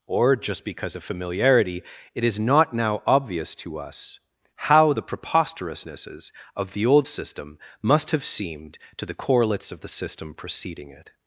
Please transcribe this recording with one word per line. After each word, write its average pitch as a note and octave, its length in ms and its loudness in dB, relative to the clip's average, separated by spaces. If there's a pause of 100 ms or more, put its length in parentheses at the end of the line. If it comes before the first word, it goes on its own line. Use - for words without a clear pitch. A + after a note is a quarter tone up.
Or, A#2 280 4
just G#2 300 -6
because F#2+ 300 -6
of F2 80 -10
familiarity, F#2 800 2 (320)
it A2+ 80 0
is G#2+ 160 0
not C3+ 340 4
now A2 320 0
obvious A2+ 500 2
to D#2 220 -10
us - 420 -10 (360)
how D#3 380 6
the A#2 100 -2
preposterousnesses E2 1300 -4 (220)
of G2 200 -6
the G#2 100 -2
old C3+ 240 4
system D2+ 540 -6 (200)
must C#3+ 300 4
have D3 140 -2
seemed D#2 540 -6 (180)
to - 100 -8
the E2+ 80 -8
correlates A#2 580 2
of E2+ 100 -12
the D#2+ 60 -10
system E2 460 -6
preceding D#2+ 560 -8
it. C#2+ 220 -20 (160)